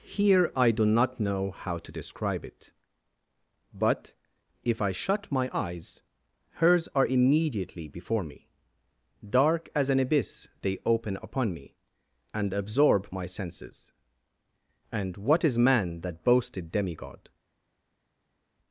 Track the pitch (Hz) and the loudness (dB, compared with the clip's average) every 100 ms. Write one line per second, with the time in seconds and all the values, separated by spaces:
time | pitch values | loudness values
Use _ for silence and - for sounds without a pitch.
0 | - - 202 185 175 135 123 113 107 113 | -8 0 4 4 4 2 2 4 4 4
1 | 123 - 101 98 98 - - 87 - 82 | 2 0 -2 0 -2 -4 -6 -6 -6 -10
2 | - - 104 92 80 _ - _ _ _ | -10 -4 -2 -2 -6 _ -20 _ _ _
3 | _ _ _ _ _ _ _ 98 107 - | _ _ _ _ _ _ _ -2 0 0
4 | - _ _ _ _ _ 117 113 101 95 | -6 _ _ _ _ _ -4 0 -2 -2
5 | - 208 - 135 127 175 92 87 - - | -2 -4 -2 -2 -2 -2 -4 -6 -10 -14
6 | _ _ _ _ _ - 170 175 165 139 | _ _ _ _ _ 0 4 4 0 0
7 | 127 127 127 151 160 110 87 87 78 87 | 2 4 4 4 0 -2 -6 -8 -8 -10
8 | - 113 82 71 _ _ _ _ _ _ | -2 -2 -2 -10 _ _ _ _ _ _
9 | _ _ 104 123 147 165 - 147 135 131 | _ _ -2 2 2 0 -4 -2 0 0
10 | 131 151 - - - _ 98 95 - 113 | 2 0 0 -10 -14 _ -4 -2 0 0
11 | 110 95 - 135 117 80 69 _ _ _ | -2 -6 -6 -4 -2 -4 -12 _ _ _
12 | _ _ _ 110 104 101 101 120 147 104 | _ _ _ -4 -2 -2 -2 2 4 2
13 | - 95 90 - 90 - 58 - - _ | 0 -8 -6 -6 -6 -6 -8 -12 -16 _
14 | _ _ _ _ _ _ _ _ _ 110 | _ _ _ _ _ _ _ _ _ -4
15 | 95 92 104 170 156 117 123 123 92 85 | -4 -4 0 2 2 4 4 4 0 -4
16 | 87 80 - 127 - - 82 104 95 80 | -8 -2 2 2 2 -10 -4 -2 -2 -6
17 | 67 - _ _ _ _ _ _ _ _ | -12 -16 _ _ _ _ _ _ _ _
18 | _ _ _ _ _ _ _ | _ _ _ _ _ _ _